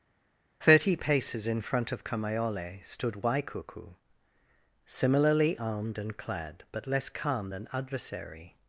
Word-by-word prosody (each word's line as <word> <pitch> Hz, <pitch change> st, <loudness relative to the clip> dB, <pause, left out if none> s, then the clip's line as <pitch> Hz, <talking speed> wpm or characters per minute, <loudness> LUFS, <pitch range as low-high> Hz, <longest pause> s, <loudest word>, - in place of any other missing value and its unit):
Thirty 160 Hz, +4 st, +8 dB
paces 130 Hz, -8 st, 0 dB
in 115 Hz, 0 st, 0 dB
front 120 Hz, +2 st, -2 dB
of -, -, -5 dB
Kamaiole 105 Hz, -5 st, -3 dB
stood 120 Hz, -4 st, -4 dB
Waikuku, 120 Hz, +7 st, -4 dB, 0.9 s
similarly 150 Hz, +4 st, +4 dB
armed 110 Hz, -1 st, -4 dB
and 105 Hz, 0 st, -6 dB
clad, 80 Hz, -4 st, -7 dB
but 110 Hz, -, -7 dB
less 135 Hz, 0 st, 0 dB
calm 125 Hz, -10 st, -3 dB
than 95 Hz, +3 st, -8 dB
adversary. 125 Hz, -, -6 dB
115 Hz, 115 wpm, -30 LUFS, 105-135 Hz, 0.9 s, Thirty